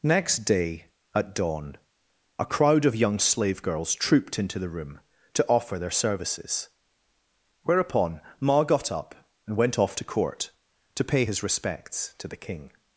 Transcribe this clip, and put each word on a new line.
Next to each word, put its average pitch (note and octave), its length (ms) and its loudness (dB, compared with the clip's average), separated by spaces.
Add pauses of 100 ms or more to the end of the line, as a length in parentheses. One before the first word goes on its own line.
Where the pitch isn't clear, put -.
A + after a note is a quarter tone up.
Next D#3+ 420 2
day E2+ 400 0 (280)
at G2+ 220 -2
dawn D#2 420 -4 (640)
a - 60 0
crowd D3 400 4
of B2 100 4
young G#2 240 2
slave G2+ 420 0
girls E2 320 -2
trooped - 460 2
into G2 180 -4
the F#2 120 -4
room D#2 300 -10 (340)
to - 120 2
offer A#2 320 2
their F2 160 -4
services; - 760 -4 (960)
whereupon A#2 540 2 (200)
Ma C#3 240 4
got D3 280 0
up E2 220 -6 (320)
and G#2+ 100 -4
went A#2+ 220 2
off G2+ 200 2
to - 60 -6
Court - 460 -2 (460)
to - 80 -2
pay C3+ 200 2
his G#2+ 200 -2
respects - 760 -6
to - 100 -10
the - 80 -10
king. D#2 340 -10 (260)